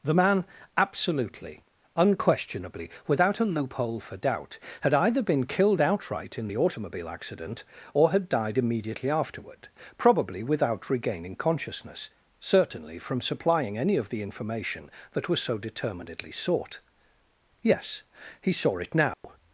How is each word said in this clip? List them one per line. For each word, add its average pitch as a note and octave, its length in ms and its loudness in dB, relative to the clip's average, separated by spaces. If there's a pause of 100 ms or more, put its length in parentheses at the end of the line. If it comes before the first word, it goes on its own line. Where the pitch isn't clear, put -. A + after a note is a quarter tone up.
The D3+ 120 0
man, F#3 300 4 (320)
absolutely, C3 840 -2 (320)
unquestionably, C#3 920 2 (180)
without F3+ 320 2
a A3+ 60 2
loophole C3 540 -2
for - 180 -12
doubt, F#2+ 400 -2 (240)
had C3+ 120 4
either G#3+ 280 4
been D3 240 2
killed G3 340 4
outright C#3+ 600 0
in A2+ 80 -4
the G2+ 100 -4
automobile G2+ 540 -2
accident, F2 540 -10 (300)
or D3+ 180 6
had F#3+ 180 2
died A2 280 0
immediately A#2 520 -2
afterward, - 580 -4 (300)
probably A2+ 440 4
without B2+ 480 0
regaining G2+ 460 -2
consciousness, - 760 -4 (300)
certainly F2 580 2
from B2+ 220 -4
supplying D3 580 0
any E3+ 200 2
of G#2+ 100 -2
the G#2+ 140 -4
information G#2 680 -6 (220)
that - 160 -4
was F3 140 0
so A2+ 160 -2
determinedly F#2+ 760 -8
sought. - 480 -4 (800)
Yes, - 420 0 (380)
he F#3 120 0
saw G2+ 240 2
it F2+ 180 -6
now! C#3+ 380 0 (200)